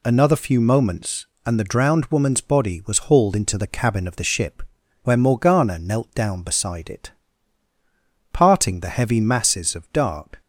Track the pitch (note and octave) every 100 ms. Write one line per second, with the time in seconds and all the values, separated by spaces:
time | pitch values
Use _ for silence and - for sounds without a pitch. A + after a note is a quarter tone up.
0 | B2 A#2+ C#3+ D3 - B2 A#2 C3+ A2+ E2+
1 | - - - _ - A2+ G2 A#2 C#3 D#3+
2 | - D3+ C#3 B2+ - C#3+ A2 E2+ F#2 -
3 | - D3 G#2 G#2 G2+ G2+ G2+ - A#2+ G2+
4 | F2+ - - - G2 - - _ _ _
5 | - A#2+ C3 B2 F3 F3+ A#2 E2+ F2 A2
6 | - - G#2+ F#2 F2 - G2 F2 E2 -
7 | - _ _ _ _ _ _ _ _ _
8 | _ _ _ - F3+ F#3+ - F2+ F2+ -
9 | A2+ A#2 A2 B2+ - G2 E2+ E2+ - D3+
10 | B2 D2+ - -